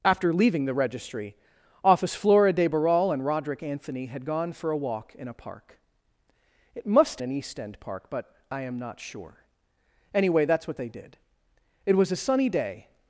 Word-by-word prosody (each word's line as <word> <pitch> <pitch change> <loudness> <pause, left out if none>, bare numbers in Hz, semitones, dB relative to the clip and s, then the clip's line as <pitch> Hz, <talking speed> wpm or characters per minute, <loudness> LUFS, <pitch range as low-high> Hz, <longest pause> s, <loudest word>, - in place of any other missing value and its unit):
After 185 -3 +3
leaving 175 - +3
the 135 - -2
Registry 120 -6 -4 0.5
Office 185 -1 +5
Flora 205 -2 +6
de 175 -1 +3
Barral 170 +4 +2
and 135 - -3
Roderick 150 0 -3
Anthony 140 -3 -7
had 130 +1 -11
gone 165 +2 -3
for 160 - -6
a 155 - -1
walk 115 -6 -6
in 130 - -11
a 120 - -11
park. - - -17 1.0
It - - -12
must 275 - +4
an 125 +1 -5
East 140 0 -7
End 105 -1 -11
park - - -11
but - - -8 0.2
I 135 0 -6
am 125 -1 -7
not 120 -1 -10
sure. - - -14 0.7
Anyway 175 -6 +4
that's 165 +1 +1
what 160 - -7
they 125 -3 -7
did. - - -17 0.7
It 195 - +5
was 190 -1 +3
a - - 0
sunny 265 +5 +1
day. - - -4
155 Hz, 185 wpm, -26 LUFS, 130-185 Hz, 1.0 s, Flora